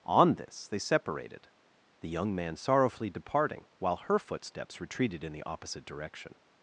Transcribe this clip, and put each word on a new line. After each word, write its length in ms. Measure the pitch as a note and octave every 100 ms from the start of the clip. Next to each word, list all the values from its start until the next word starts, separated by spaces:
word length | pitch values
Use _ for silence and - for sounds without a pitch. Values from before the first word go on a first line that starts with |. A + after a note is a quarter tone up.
On 300 | - G2 F3
this 340 | A2 C2+ - -
they 120 | G#2
separated: 680 | - D#3 - D2 A#1+ - - _ _ _ _ _
the 100 | F2
young 240 | E2 G#2
man 220 | F#2 E2+
sorrowfully 560 | D#2+ - C3+ B2+ - G#2+
departing, 560 | F2 - C#3+ D3+ - - _
while 180 | F#2 F2
her 240 | - G#3
footsteps 600 | - D#2+ - - B1+ -
retreated 440 | E2+ - B2+ E2+
in 80 | D#2+
the 100 | D2+
opposite 420 | - D#2+ - D#2
direction. 520 | - D2 D2+ - - - _ _